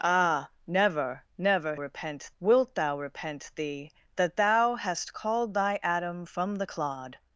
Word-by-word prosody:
Ah, 175 -4 +4 0.2
never, 170 -8 +1
never, 180 -5 +2
repent, 145 +1 -8
wilt 250 +6 +4
thou 145 -2 0
repent 145 +1 -8
thee, 145 0 -6 0.2
That 180 -2 +2
thou 225 +3 +5
hast 180 -7 -3
called 225 -1 -1
thy 200 0 +1
Adam 175 0 -1
from 180 +4 -3
the 195 0 -2
clod! 135 -6 -6
175 Hz, 140 wpm, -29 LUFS, 150-200 Hz, 0.2 s, thou